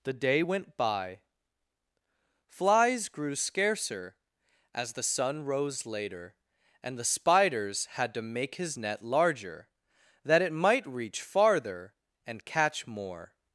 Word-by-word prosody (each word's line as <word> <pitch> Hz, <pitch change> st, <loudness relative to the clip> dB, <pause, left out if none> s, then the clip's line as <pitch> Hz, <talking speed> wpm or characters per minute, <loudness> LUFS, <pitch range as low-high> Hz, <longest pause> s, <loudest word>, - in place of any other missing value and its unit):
The 135 Hz, -, -4 dB
day 130 Hz, +3 st, +2 dB
went 185 Hz, -1 st, -3 dB
by. 95 Hz, -2 st, -2 dB, 1.3 s
Flies 225 Hz, +4 st, +3 dB
grew 145 Hz, -1 st, -6 dB
scarcer, 190 Hz, -, -1 dB, 0.6 s
as 120 Hz, -1 st, -5 dB
the 125 Hz, -, -10 dB
sun 140 Hz, +6 st, 0 dB
rose 140 Hz, -1 st, -3 dB
later, 100 Hz, -5 st, -9 dB, 0.5 s
and 125 Hz, 0 st, -8 dB
the 120 Hz, -, -9 dB
spiders 120 Hz, -, +3 dB
had 125 Hz, -2 st, -4 dB
to 115 Hz, -, -5 dB
make 120 Hz, +4 st, -6 dB
his 170 Hz, -7 st, -5 dB
net 105 Hz, -3 st, -6 dB
larger 125 Hz, -, 0 dB, 0.6 s
that 160 Hz, +5 st, +6 dB
it 180 Hz, -3 st, -1 dB
might 200 Hz, +11 st, +3 dB
reach 120 Hz, -6 st, -7 dB
farther 150 Hz, -, +2 dB, 0.3 s
and 115 Hz, -2 st, -11 dB
catch 155 Hz, -1 st, 0 dB
more. 95 Hz, -7 st, -12 dB
130 Hz, 130 wpm, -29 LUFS, 110-170 Hz, 1.3 s, that